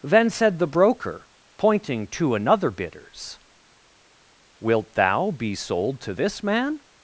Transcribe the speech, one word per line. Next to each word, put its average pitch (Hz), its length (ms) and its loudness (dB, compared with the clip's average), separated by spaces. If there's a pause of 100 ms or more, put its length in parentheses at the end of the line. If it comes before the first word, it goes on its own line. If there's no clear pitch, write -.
Then 220 260 4
said 202 300 2
the 170 80 2
broker, 165 600 0 (280)
pointing 143 500 0
to 143 280 0
another 143 360 2
bidders, - 680 -12 (1200)
"Wilt 110 340 0
thou 107 380 2
be 110 240 -6
sold 104 460 -4
to 101 120 -8
this 165 280 -4
man?" 254 400 -4 (220)